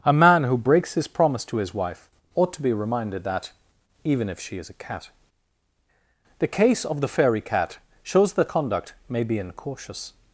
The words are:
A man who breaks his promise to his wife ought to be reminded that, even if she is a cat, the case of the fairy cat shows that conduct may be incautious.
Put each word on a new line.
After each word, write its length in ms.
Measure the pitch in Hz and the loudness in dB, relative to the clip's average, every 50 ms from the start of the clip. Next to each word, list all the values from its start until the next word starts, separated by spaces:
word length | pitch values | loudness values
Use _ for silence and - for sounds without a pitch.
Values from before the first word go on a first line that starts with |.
| _ | _
A 100 | 147 147 | 4 4
man 320 | 151 165 175 175 170 139 | 8 8 8 8 6 4
who 120 | 123 127 | 2 0
breaks 380 | 123 113 127 147 180 175 - - | 0 4 4 4 4 4 0 -4
his 120 | 165 147 | -4 -4
promise 380 | - _ - 165 151 131 113 - | -4 _ 2 2 2 2 -2 -6
to 120 | - - | -4 -4
his 180 | 110 101 90 101 | -4 -4 -2 -4
wife 340 | 104 92 87 87 - - _ _ _ _ _ _ | -4 -4 -4 -6 -12 -20 _ _ _ _ _ _
ought 200 | 170 180 180 180 | 0 0 0 -2
to 100 | - 135 | -4 -2
be 100 | 127 113 | -2 0
reminded 500 | 104 104 110 120 120 113 104 95 95 85 | 0 -2 -4 -4 -4 -4 -6 -8 -6 -4
that, 280 | 95 92 90 - - _ _ _ _ _ _ _ _ _ _ | -4 -4 -4 -6 -10 _ _ _ _ _ _ _ _ _ _
even 280 | _ 156 143 123 113 98 | _ -2 0 0 -2 -4
if 100 | 87 - | -6 -10
she 160 | - - 98 | -10 -12 -10
is 140 | 92 78 - | -12 -12 -14
a 100 | - _ | -18 _
cat, 300 | - - 113 90 - - _ _ _ _ _ _ _ _ _ _ _ _ _ _ _ _ _ _ _ _ _ _ _ _ _ _ | -12 -10 -10 -10 -12 -16 _ _ _ _ _ _ _ _ _ _ _ _ _ _ _ _ _ _ _ _ _ _ _ _ _ _
the 100 | - - | -4 -4
case 380 | - - 208 254 233 - - | 2 2 4 4 4 0 -2
of 160 | - 156 147 | -6 -4 -4
the 60 | 139 127 | -4 -4
fairy 340 | - - 147 127 113 107 | 0 2 2 2 2 0
cat 360 | - - 113 95 85 - - - _ _ _ _ | -2 -2 0 0 0 -2 -6 -20 _ _ _ _
shows 300 | _ - - 185 202 190 | _ 2 4 4 4 4
that 180 | - - 165 | 2 -2 -2
conduct 480 | - - 165 147 117 98 87 - - - _ _ | 0 0 -4 -2 0 -2 -4 -4 -8 -20 _ _
may 140 | - 123 117 | -6 -4 -4
be 160 | 120 110 113 | -2 -2 -2
incautious. 760 | 104 92 90 - - - 139 135 - - - - - - - _ _ _ _ | -4 -4 -8 -12 -12 -12 -12 -12 -12 -14 -14 -14 -14 -14 -16 _ _ _ _